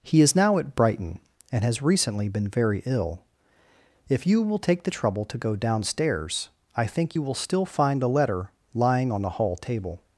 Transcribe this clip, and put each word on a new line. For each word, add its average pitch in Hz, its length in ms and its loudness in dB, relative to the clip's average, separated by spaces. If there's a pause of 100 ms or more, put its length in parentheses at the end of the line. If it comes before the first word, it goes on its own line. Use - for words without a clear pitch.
He 156 180 6
is 143 140 6
now 202 220 4
at 139 180 -6
Brighton, 101 440 2 (320)
and 113 120 0
has 120 200 0
recently 117 440 0
been 104 200 -2
very 104 380 0
ill. 95 360 -4 (880)
"'If 131 160 0
you 214 160 4
will 214 180 -2
take 180 240 0
the 185 80 -2
trouble 107 340 -2
to - 120 -10
go 110 180 -2
downstairs 107 960 -2 (240)
I 113 140 0
think 165 300 -2
you 160 80 -2
will 135 120 -4
still 185 300 -2
find 139 380 0
the 123 60 2
letter 117 420 0 (240)
lying 127 360 2
on 101 120 -2
the 95 80 -2
hall 92 260 -2
table. 92 460 -6 (160)